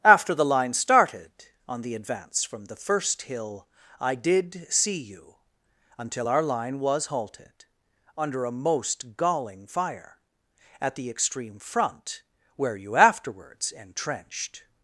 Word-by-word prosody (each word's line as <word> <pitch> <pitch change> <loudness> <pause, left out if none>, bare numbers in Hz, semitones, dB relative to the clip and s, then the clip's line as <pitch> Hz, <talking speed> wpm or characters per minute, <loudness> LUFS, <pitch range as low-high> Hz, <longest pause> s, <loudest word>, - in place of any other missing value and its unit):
After 210 -3 +10
the 155 -2 +3
line 130 -3 +2
started 245 - +5 0.4
on 120 -2 -7
the 120 -1 -7
advance 110 -2 -3
from 105 - -9
the - - -13
first 200 -2 0
hill, 110 -7 -10 0.3
I 130 0 -1
did 175 +5 0
see 205 -5 +4
you 100 -9 -17 0.6
until 120 0 -6
our 150 +6 +3
line 130 -2 -3
was 140 +2 0
halted, - - -8 0.5
under 140 -5 -3
a 120 - -5
most 125 -4 -2
galling 100 - -2
fire, 180 -2 -5 0.6
at 135 -1 -3
the 125 -3 -7
extreme 115 -3 -2
front, - - -3 0.3
where - - -2
you 100 +2 -9
afterwards - - +4
entrenched. - - -7
130 Hz, 135 wpm, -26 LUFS, 115-165 Hz, 0.6 s, After